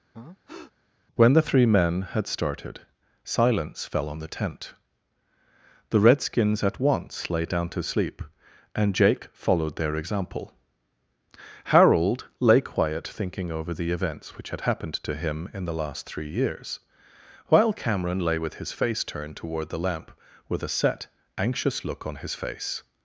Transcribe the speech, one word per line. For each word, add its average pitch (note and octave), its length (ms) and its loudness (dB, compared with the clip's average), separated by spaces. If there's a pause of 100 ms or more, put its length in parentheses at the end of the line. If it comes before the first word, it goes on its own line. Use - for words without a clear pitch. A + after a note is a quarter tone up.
(1160)
When A#2+ 180 8
the D#3 80 6
three B2+ 240 4
men F#2 360 4
had G#2 240 -4
started - 540 -6 (440)
silence A2+ 640 0
fell D2 220 -2
on D2+ 120 -6
the - 80 -8
tent. - 460 -8 (1160)
The A2 100 4
redskins G#2+ 640 4
at G2 160 0
once B2 500 -2
lay E2 140 0
down E2+ 260 -2
to F2+ 140 -4
sleep, - 380 -2 (520)
and G2+ 220 0
Jake G#2+ 380 4
followed D#2+ 420 0
their D#2 200 -2
example. F2+ 580 -4 (1120)
Harold A#2+ 640 4 (100)
lay A#2+ 220 6
quiet D#2 440 -2
thinking F2+ 460 -6
over D#2+ 220 -4
the E2+ 180 -2
events E2+ 460 -4
which - 140 -10
had - 100 -8
happened E2+ 320 -4
to - 200 -6
him D#2 400 -4
in F#2+ 120 -6
the E2 80 -4
last D#2 320 -6
three D2+ 240 -8
years, G2 500 -6 (680)
while G#3+ 260 6
Cameron F#2 460 0
lay E2 180 2
with D#2+ 160 -4
his - 180 -10
face A#2+ 320 -2
turned D2+ 320 -8
toward D#2+ 360 -6
the E2+ 160 -4
lamp E2 260 -4 (360)
with F2 140 -2
a E2 60 -4
set, - 400 -2 (280)
anxious B2+ 480 -2
look C#2+ 220 -6
on D2 120 -6
his D2+ 180 -8
face. - 480 -8 (200)